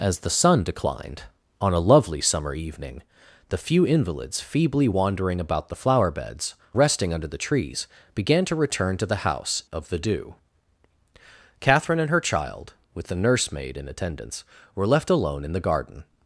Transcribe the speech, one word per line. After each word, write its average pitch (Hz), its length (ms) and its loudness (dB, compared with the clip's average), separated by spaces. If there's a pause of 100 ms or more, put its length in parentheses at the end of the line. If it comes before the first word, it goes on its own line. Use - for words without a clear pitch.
As 95 200 0
the - 100 -4
sun 170 320 4
declined, - 600 -6 (380)
on 95 140 2
a 85 100 2
lovely 98 360 6
summer 73 340 -2
evening, 76 480 -10 (460)
the - 180 -4
few 170 180 4
invalids 90 560 0
feebly 143 460 2
wandering 95 520 2
about 80 300 -4
the - 60 -8
flower 127 340 2
beds, 58 460 -8 (180)
resting 113 400 2
under 80 160 -4
the 76 80 -8
trees, 98 500 -4 (260)
began 151 340 2
to 165 100 -2
return 95 400 0
to 101 100 -2
the 104 160 -2
house - 480 -2
of 82 180 -8
the 85 80 -2
dew. 87 380 -4 (1200)
Catherine 156 380 4
and 156 140 0
her 170 80 2
child, 69 540 -4 (200)
with 82 140 -10
the 95 80 -4
nursemaid 87 600 0
in 71 120 -10
attendance, 69 560 -8 (320)
were 98 100 0
left 143 240 2
alone 76 340 0
in 76 100 -6
the 92 60 0
garden. 76 440 -2 (220)